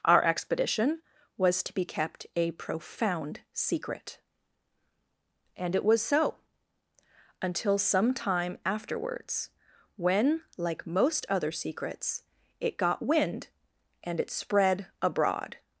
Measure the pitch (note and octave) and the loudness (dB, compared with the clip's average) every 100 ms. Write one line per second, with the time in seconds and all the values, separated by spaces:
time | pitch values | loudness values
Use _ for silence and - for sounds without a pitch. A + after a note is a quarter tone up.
0 | - E3+ E3 D#3+ - - - - B3 D#4+ | 6 6 6 0 -2 -2 0 2 0 0
1 | _ _ _ - F#3 F3 - - F3 - | _ _ _ 2 2 2 -2 -4 -4 -2
2 | D#3+ - - F3 E3+ E3 - D#3+ - - | -4 -6 -6 -2 -2 -2 -6 -6 -8 -2
3 | A3 F3 D3+ G#3+ _ - - A#3 - - | 0 0 -4 -10 _ -8 -2 -2 -2 -8
4 | - - _ _ _ _ _ _ _ _ | -10 -18 _ _ _ _ _ _ _ _
5 | _ _ _ _ _ - F3+ F#3 G#3 A3+ | _ _ _ _ _ -6 0 2 4 2
6 | - D4 D4+ - _ _ _ _ _ _ | 4 2 2 -2 _ _ _ _ _ _
7 | _ _ _ _ F3+ F3 G#3 G3 - F#3+ | _ _ _ _ -4 -2 0 2 2 2
8 | A3+ C4 G#3 F3 F3+ - F3 G#3+ A3 - | 2 0 0 0 -2 -4 -4 -4 -4 -4
9 | - - - - - _ _ _ _ - | -4 -6 -6 -8 -8 _ _ _ _ -2
10 | F3+ G3 C4 D#4+ _ - E3+ E3 - F3 | 2 4 2 0 _ -4 -4 -2 -2 2
11 | C4+ - - G3 D3+ - D#3+ D#3 D#3+ - | 2 0 -2 -2 0 -4 -6 -4 -6 -6
12 | - - _ _ _ _ - - F3 - | -6 -8 _ _ _ _ -4 0 0 0
13 | A3 D#4 F3 G#3+ - _ _ _ _ _ | 0 2 2 -4 -12 _ _ _ _ _
14 | F3 E3+ - - - G3+ F#3+ F#3 F#3 _ | -6 -4 -4 -6 0 4 4 2 -4 _
15 | F3+ D#3+ G#2 - - - _ _ | -2 2 0 0 -6 -14 _ _